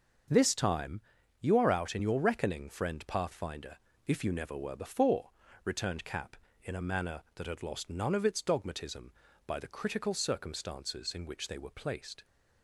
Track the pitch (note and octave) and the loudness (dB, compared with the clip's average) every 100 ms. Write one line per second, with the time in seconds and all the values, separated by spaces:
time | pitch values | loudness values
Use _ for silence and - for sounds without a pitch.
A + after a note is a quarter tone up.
0 | _ _ _ E3+ C4 - A2 D#2+ C#2 E2 | _ _ _ 6 8 4 4 2 -2 -8
1 | - _ _ _ B2+ A3+ A3+ F2 E2 G2+ | -12 _ _ _ 4 6 8 4 2 0
2 | G#2 B2 F#3 A3+ A2 D2+ C#2+ - F2 D#2 | 2 4 4 4 0 0 -8 -2 -2 -2
3 | - G2 F2 - E2 D2 C#2+ - _ _ | -2 -2 -2 -4 -6 -6 -10 -16 _ _
4 | - D#3+ G#2 E2+ D#2+ C#2+ C#2 C2+ - - | -2 0 2 0 -2 -4 -6 -6 -8 2
5 | C4+ - - _ - - - - G2+ D#2+ | 4 4 -2 _ -20 -6 -4 0 -2 -2
6 | - E2+ C#2 - - _ - F#2 F2+ F#2+ | -4 -6 -6 -18 -20 _ -6 -4 0 0
7 | F2+ D#2 - - - E2 E2 D2+ - F2 | -2 -6 -10 -10 -8 -6 -6 -6 -6 -2
8 | A2+ G3+ G#3 - - D3+ F#2 - D#2 C#2+ | 0 2 0 0 0 0 0 -6 -8 -10
9 | B1 _ - _ - D2 - - A3 G#3+ | -14 _ -20 _ -4 -4 -4 -4 -4 -2
10 | G#3 G3 - G#2 E2+ D2 - C#2 C#2+ C2+ | -2 -2 -2 -2 -4 -6 -6 -6 -8 -6
11 | - F2 D#2+ C#2+ - C#2 C2+ - D3 A2+ | -6 -6 -6 -6 -6 -8 -10 -6 -6 -6
12 | - - _ _ _ _ | -8 -16 _ _ _ _